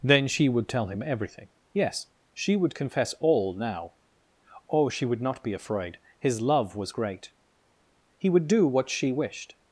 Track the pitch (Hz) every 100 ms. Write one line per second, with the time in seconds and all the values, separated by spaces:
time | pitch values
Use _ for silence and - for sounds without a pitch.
0 | 131 139 135 - 143 120 113 127 98 98
1 | 147 123 98 - - _ _ 196 156 -
2 | - _ _ - - 202 170 - 135 -
3 | 117 - 160 139 95 92 113 87 85 _
4 | _ _ _ _ _ - - 156 139 -
5 | 123 117 127 131 120 95 - 107 90 -
6 | _ _ 139 113 120 147 101 104 95 -
7 | 110 92 - _ _ _ _ _ _ _
8 | _ _ 190 175 156 226 156 131 127 -
9 | 139 127 135 - - - _